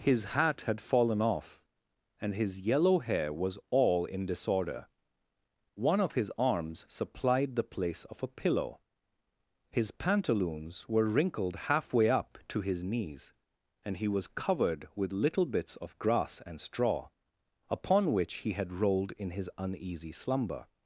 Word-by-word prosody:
His 115 -7 +3
hat 155 +2 +3
had 110 -1 -2
fallen 115 -4 +3
off, 110 -2 -1 0.6
and 105 -1 -2
his 100 -2 -1
yellow 145 - +5
hair 75 - -1
was 95 +5 -3
all 90 -10 +5
in 95 0 -5
disorder; 95 0 -1 0.9
one 155 - +3
of 185 - +1
his 115 -6 0
arms 85 -11 0
supplied 130 0 0
the 115 - 0
place 85 -3 -3
of - - -15
a - - 0
pillow; - - -1 0.9
his 110 -3 0
pantaloons 95 - 0
were 110 0 +4
wrinkled 110 - 0
halfway 125 -7 +4
up - - +1
to 105 - -2
his 95 -3 -2
knees, 95 - -5 0.5
and 100 -2 -4
he 105 - -1
was 100 -3 +1
covered - - 0
with 95 -1 -2
little 150 - +3
bits - - -2
of - - -13
grass - - +1
and - - -11
straw, - - -1 0.6
upon 190 -3 +3
which 90 -4 +1
he - - -2
had 95 -3 -4
rolled 95 0 +2
in 100 -3 -4
his 90 +1 -6
uneasy 90 -4 -6
slumber. 130 +7 -2
105 Hz, 150 wpm, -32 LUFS, 95-130 Hz, 0.9 s, yellow